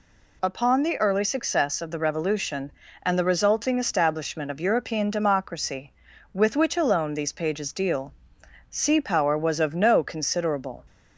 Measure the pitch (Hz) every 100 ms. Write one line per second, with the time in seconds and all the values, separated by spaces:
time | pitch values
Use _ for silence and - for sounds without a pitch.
0 | _ _ _ _ 185 - 240 262 311 330
1 | 208 196 202 254 - 170 143 - 165 160
2 | 156 156 175 208 - 139 143 - - -
3 | - 180 175 175 202 214 262 247 247 185
4 | 165 156 151 - 143 139 180 233 - 220
5 | 208 214 208 196 190 165 - 135 139 _
6 | - - - 185 214 277 311 349 285 180
7 | 156 151 147 - 165 151 143 - 190 143
8 | 135 - - _ - - _ - - 311
9 | 285 170 147 151 160 156 151 170 214 208
10 | 151 160 147 180 165 143 131 120 - _
11 | _